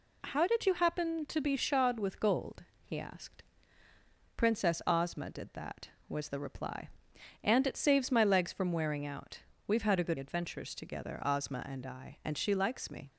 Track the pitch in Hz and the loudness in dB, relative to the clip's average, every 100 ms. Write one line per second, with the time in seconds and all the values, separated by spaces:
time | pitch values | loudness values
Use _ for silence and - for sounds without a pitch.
0 | _ _ - 277 359 453 392 359 339 339 | _ _ -6 0 4 4 2 4 2 2
1 | 339 330 302 311 277 277 - 269 254 233 | -2 -2 -2 0 0 0 2 2 2 2
2 | 196 - 214 151 - - - _ - 151 | -2 2 2 2 -2 -12 -18 _ -6 -6
3 | - 170 - - _ _ _ _ - - | -6 -10 -16 -18 _ _ _ _ -20 -20
4 | _ _ _ - 233 220 180 170 - 170 | _ _ _ 2 2 4 2 2 0 2
5 | 175 - - - - - 160 - - _ | 0 -4 -6 -6 -10 -8 -8 -10 -16 _
6 | _ 151 151 143 143 - 151 - - - | _ -6 -4 -6 -6 -6 -6 -6 -10 -16
7 | _ - - - - 247 269 - 302 277 | _ -20 -20 -4 2 4 2 2 4 4
8 | 254 240 208 190 175 - 180 170 156 147 | 4 4 6 4 2 -2 0 0 0 -2
9 | 143 139 - - - _ - 220 214 185 | -4 -8 -10 -18 -18 _ 0 2 4 2
10 | 170 147 139 175 170 143 135 - 160 - | 2 -2 -2 -4 -4 -6 -8 -10 -8 -8
11 | - - 143 143 - 127 - 135 127 127 | -6 -4 0 0 -2 -6 -6 -8 -8 -10
12 | 131 139 - 151 - 196 196 262 - - | -12 -8 -6 -2 0 2 0 -2 -10 -10
13 | - | -12